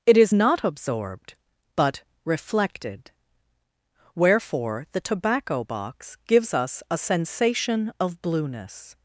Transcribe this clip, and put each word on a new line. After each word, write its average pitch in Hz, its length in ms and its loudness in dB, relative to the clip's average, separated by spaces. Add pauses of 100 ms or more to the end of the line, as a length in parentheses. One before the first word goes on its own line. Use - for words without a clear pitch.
It 226 100 8
is 220 160 6
not 214 320 2
absorbed, 113 720 -6 (400)
but 139 280 0 (200)
reflected. 160 880 -4 (1040)
Wherefore 151 800 0
the - 80 -4
tobacco 190 640 -2
box 110 540 -10 (100)
gives 226 260 2
us 131 380 -4
a 165 60 -2
sensation 220 1000 -2
of 175 240 -4
blueness. 143 720 -6 (100)